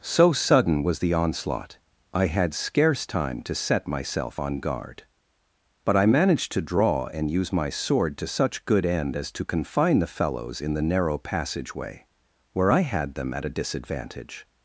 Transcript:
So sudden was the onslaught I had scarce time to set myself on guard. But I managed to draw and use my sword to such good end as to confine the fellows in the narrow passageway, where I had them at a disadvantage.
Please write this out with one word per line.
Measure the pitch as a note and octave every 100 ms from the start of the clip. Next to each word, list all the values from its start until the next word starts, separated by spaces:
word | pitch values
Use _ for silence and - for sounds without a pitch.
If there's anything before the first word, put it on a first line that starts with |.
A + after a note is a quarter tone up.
So | - - F3
sudden | C#3+ - C#3 F2+ D2
was | D2+ E2
the | F2
onslaught | E2 E2+ D2+ - A#1 - - _ _ _
I | F2+
had | F#2 F2+ F2
scarce | - - - D#3+ C3+
time | - F2 C#2+ A#1+
to | -
set | D#2 - G#2 -
myself | C#2+ C#2 - A#1+ -
on | C#2+ C#2+
guard. | D2 B1 G1+ - _ _ _ _ _ _ _ _
But | - G2
I | G#2
managed | C3 F#3+ D3+ -
to | G2+
draw | D#2 F2 G#2+ C#2 C2
and | D#2 D#2
use | F2 F2+
my | F2+ D2
sword | - - C#3 E2+ D2
to | E2
such | - C3 -
good | - G#2 F2
end | F2 C#2+ C2+
as | C#2+
to | -
confine | - E2+ D2 - F3 C3
the | E2
fellows | - D#2+ B1 A#1+ A#1+
in | D2+
the | D2+
narrow | D#2 F#2 E2 D2
passageway, | - F#2 D2+ - B1+ C#2+ B1 - _ _ _ _ _
where | F#2+ F#2
I | D#3
had | D#3 G2 C#2+ C#2
them | C2
at | C2+ D2
a |
disadvantage. | - C#2+ D2 B1+ C#2+ A1+ B1 A#1 - - _